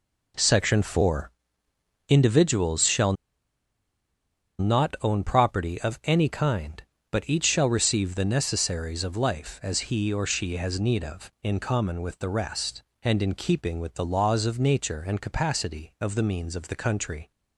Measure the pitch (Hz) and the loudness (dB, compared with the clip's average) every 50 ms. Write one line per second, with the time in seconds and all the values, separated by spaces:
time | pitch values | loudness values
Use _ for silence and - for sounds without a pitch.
0 | _ _ _ _ _ _ _ - - - 123 101 - - 110 107 98 - - 87 | _ _ _ _ _ _ _ -2 2 4 4 4 4 4 2 2 2 0 2 2
1 | 101 90 80 71 - - _ _ _ _ _ _ _ _ _ _ _ _ _ _ | 2 2 2 -2 -6 -10 _ _ _ _ _ _ _ _ _ _ _ _ _ _
2 | _ - 143 143 131 117 107 147 175 170 - 101 90 82 80 78 - - - - | _ 4 6 6 6 6 6 4 4 4 2 0 0 0 2 0 0 0 2 2
3 | 110 98 98 - _ _ _ _ _ _ _ _ _ _ _ _ _ _ _ _ | 2 2 2 0 _ _ _ _ _ _ _ _ _ _ _ _ _ _ _ _
4 | _ _ _ _ _ _ _ _ _ _ _ - 98 104 113 123 151 156 - - | _ _ _ _ _ _ _ _ _ _ _ -2 2 2 4 4 2 2 -2 -2
5 | - 110 107 101 95 - - 127 120 113 - 101 85 85 87 - - 113 120 - | -2 0 0 0 0 2 4 4 4 4 2 -2 -2 -2 -6 -4 -4 -4 -4 -4
6 | - - 156 170 160 135 - - 151 147 123 90 78 76 73 - - _ _ _ | 0 2 4 4 4 2 0 0 0 0 0 -2 -4 -8 -12 -16 -20 _ _ _
7 | _ _ - 110 - - 143 165 - - - 170 147 123 117 107 - - - 104 | _ _ -4 -4 -2 0 -2 0 2 2 2 2 2 2 2 2 2 2 2 2
8 | 98 90 92 101 95 98 113 139 143 - - - - - 92 82 82 82 82 82 | 0 0 0 -2 0 0 2 0 0 0 -2 -2 -2 -2 -2 -4 -6 -6 -6 -4
9 | 92 90 87 107 131 131 95 76 73 - - - - 98 90 - - - 127 107 | -6 -4 -2 0 0 0 -2 -4 -8 -14 -14 -8 -6 -4 -4 -4 -2 -2 -2 -2
10 | 104 107 104 101 101 - - - 101 87 87 87 90 92 90 95 104 120 123 104 | 0 0 0 -2 -2 -2 -2 -4 -4 -4 -4 -4 -4 -4 -2 0 0 0 0 0
11 | 82 78 78 - - - _ _ - 107 101 95 - - 127 123 110 92 85 87 | -2 -6 -10 -12 -18 -20 _ _ -4 -2 -2 -2 -2 -2 -2 0 0 -2 -2 -4
12 | 87 92 - _ - 92 95 113 98 - - - - - - - _ _ _ _ | -6 -6 -6 _ -6 -4 -2 -4 -4 -4 -6 -6 -8 -8 -10 -12 _ _ _ _
13 | - 120 110 101 101 98 92 - - - 175 151 - 87 82 85 85 78 _ - | -2 0 0 2 0 -2 -2 -2 0 0 0 0 0 -4 -4 -4 -6 -6 _ -6
14 | 87 85 90 92 104 107 113 113 107 117 117 120 131 139 143 127 - - 80 78 | -4 0 2 2 4 4 2 2 0 -2 0 0 2 2 2 2 0 -4 -6 -6
15 | 82 92 104 101 - 101 - - 160 160 131 - - 87 78 76 78 - _ _ | -4 -4 -4 -4 -4 -4 -2 -2 -2 0 -2 -2 -4 -6 -6 -8 -12 -16 _ _
16 | 104 110 101 117 110 104 95 87 82 82 82 87 82 - - - - 120 107 101 | -4 -2 0 0 0 0 0 -2 -4 -4 -6 -8 -8 -8 -10 -4 -2 -2 -2 -2
17 | - - 82 76 78 _ _ _ _ _ _ | -4 -6 -8 -10 -12 _ _ _ _ _ _